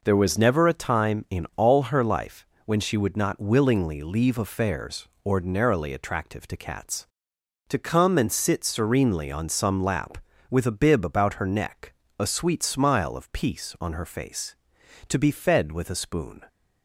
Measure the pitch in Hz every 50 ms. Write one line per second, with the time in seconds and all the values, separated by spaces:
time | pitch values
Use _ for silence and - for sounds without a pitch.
0 | _ 110 101 101 101 92 - 107 113 120 131 160 170 170 165 - - - 123 110
1 | 107 107 107 107 - _ 98 90 80 - _ - 107 117 135 143 139 113 143 139
2 | 120 110 95 69 53 50 - - _ _ _ _ _ - 107 104 - - - 104
3 | 101 95 95 104 104 98 - - 107 101 113 135 143 131 120 101 90 80 76 73
4 | 76 82 95 113 123 127 120 123 104 - - - 117 104 82 67 55 - - -
5 | - _ _ _ _ 101 98 95 85 92 92 98 117 127 101 85 76 73 65 64
6 | - - 92 82 76 _ - - - - - - - - 64 50 - - - -
7 | - _ _ _ _ _ _ _ _ _ _ _ _ _ - 135 - - 160 170
8 | 180 190 185 156 113 107 - - - - 165 - - - - - 110 107 123 135
9 | 135 120 95 80 73 69 69 76 82 80 - - - 98 95 95 92 95 92 78
10 | - - - - - _ _ _ _ _ 127 131 117 123 107 101 147 151 151 120
11 | 87 82 - 104 101 101 - - 101 95 98 107 87 - - _ - - _ _
12 | _ _ _ - 104 - - - 160 175 165 - - - - 131 135 143 139 107
13 | 82 65 60 65 - _ - - - - 78 - - - - _ 85 87 80 82
14 | 85 - - - 62 50 - - - - - _ _ _ _ _ _ _ - -
15 | - _ - 139 135 147 139 - - 180 170 135 85 76 78 87 82 - 90 -
16 | - _ - 85 71 57 50 - - _ _ _ _ _ _ _